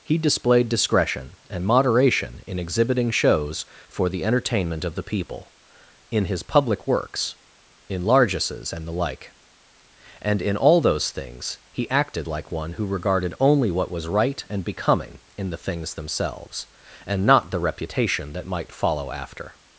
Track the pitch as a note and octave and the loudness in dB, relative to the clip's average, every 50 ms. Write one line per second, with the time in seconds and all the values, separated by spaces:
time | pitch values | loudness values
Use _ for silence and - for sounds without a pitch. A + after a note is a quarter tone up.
0 | _ - D3+ D#3+ D#3 D3+ - - - A#2+ B2 B2 B2 A2 A#2 G#2+ - - A2+ F#2+ | _ 0 0 2 2 2 0 2 4 4 4 4 4 2 0 0 0 2 4 2
1 | E2 - - - C2 C2 - - _ _ G2+ F2+ F2+ G2+ A#2 B2+ C3+ C3 A2+ A#2+ | 2 2 -2 -6 -8 -12 -16 -20 _ _ -6 -2 0 4 4 4 4 4 4 4
2 | C#3 B2+ - - - B1 B1 D#2+ - - F#2 F2+ F2 D#2+ D#2+ A2+ A#2 A#2+ B2+ B2+ | 4 4 2 0 -4 -6 -10 -14 -10 -8 -6 -6 -4 -2 0 0 2 2 2 0
3 | A#2+ A#2+ A2+ - - C3+ G#2 D#2 D2 D2 D#2 - - - - - - _ - - | 0 0 0 2 4 4 4 4 0 -2 -6 -8 -10 -12 -16 -20 -20 _ -2 0
4 | F#2+ F2+ F2 F2 D2+ G#2+ A#2+ B2 - - A#2+ G#2 F2+ E2 D#2+ D#2+ F2 F2 E2+ G2+ | 0 0 0 -2 0 0 0 0 0 0 -2 0 0 -2 -2 -4 -4 -4 -4 -6
5 | - - A2 G2 E2+ - B1 - - - _ _ _ _ _ - - - _ _ | -6 -4 -4 -4 -4 -4 -10 -12 -12 -16 _ _ _ _ _ -20 -20 -20 _ _
6 | _ _ A#2 G#2+ G2 F2 G2 E2+ - - - D3 C#3 B2 G#2 - - C3+ B2+ F#2 | _ _ 0 0 0 0 -2 -4 -6 2 2 2 4 4 -4 -2 0 -2 -2 -2
7 | - - - - - - - _ _ _ _ _ _ _ _ _ _ - G2 F2+ | -2 -6 -8 -6 -6 -6 -8 _ _ _ _ _ _ _ _ _ _ -6 -4 -2
8 | F2 G2+ B2 C3+ B2+ G2 F2+ E2 - - C#2 A1+ A1+ - - E2 D#2+ D#2+ E2 F2 | 2 4 6 6 4 4 2 -4 -4 -6 -6 -8 -8 -8 -8 -8 -8 -6 -2 -2
9 | F2 D2 C2 - - - _ _ _ _ _ _ _ _ _ _ _ _ _ _ | -2 -2 -4 -8 -14 -20 _ _ _ _ _ _ _ _ _ _ _ _ _ _
10 | - - - - - G#2 G#2 G2 - G2+ G2+ - - D3 E3+ F3 C3+ G2+ D2+ D2+ | -20 -20 -20 -6 -2 0 0 0 0 0 0 4 6 6 6 8 6 4 2 2
11 | - - - - C#2 B1 A#1+ B1 - - - - _ _ - - A#2+ - B2+ C#3 | -2 -4 -6 -8 -10 -10 -12 -12 -10 -12 -12 -12 _ _ -6 -6 -4 0 0 -2
12 | D3 - - - D2+ E2 D2+ D#2+ - - F2 D#2+ D#2 D#2+ D#2+ E2 G#2+ F#2+ G2 F2+ | -2 -2 -4 -6 -4 -4 -4 -6 -6 -6 -6 -4 -4 -4 -4 -4 -2 -2 -2 -2
13 | F2 G2+ F#2+ F#2 F2 F2 D#2+ - C3 C#3 D3+ C#3+ B2+ G2+ E2+ F2+ F2 - F2+ E2+ | 0 2 2 2 0 -2 0 2 4 4 4 4 2 2 2 0 -2 -2 -2 -6
14 | D#2 E2 F#2 G#2 A2+ C#3 C3+ - - - G#2+ G2 F2 G#2+ F#2+ - - - C3 F2+ | -4 0 2 2 2 2 -2 -6 -8 -6 -6 -4 -4 -4 -6 -2 2 2 2 2
15 | C#2+ - - - _ _ _ - G2 F#2 E2+ - - - F2 E2+ D#2+ - - - | 0 -8 -14 -20 _ _ _ -6 -4 -4 -4 -4 -4 -4 -4 -4 -6 -8 -8 -8
16 | D#2 D2+ - - F#2+ D#2+ A#1 - - - - - - _ _ _ - - - - | -8 -6 -4 -2 -2 -4 -4 -8 -14 -12 -12 -12 -12 _ _ _ -20 -20 -20 -16
17 | - - G2+ F#2+ F#2+ A#2 C3+ B2+ - - - F2 E2+ D#2+ - - - - - - | -6 -4 -2 2 4 6 6 6 4 0 -4 0 0 -2 -2 -2 -8 -4 -2 -2
18 | A#2+ G2 - - D2+ D2 D2 F2+ D#2+ F2+ F#2 F2 E2 - - - - F2 D#2 D2 | 0 0 0 -4 -6 -8 -8 -8 -6 -4 -4 -6 -6 -8 -6 -2 0 0 0 0
19 | C#2+ C2 C2 C#2+ C#2 - - - - - - _ _ _ _ | -4 -6 -6 -8 -10 -10 -12 -14 -16 -16 -16 _ _ _ _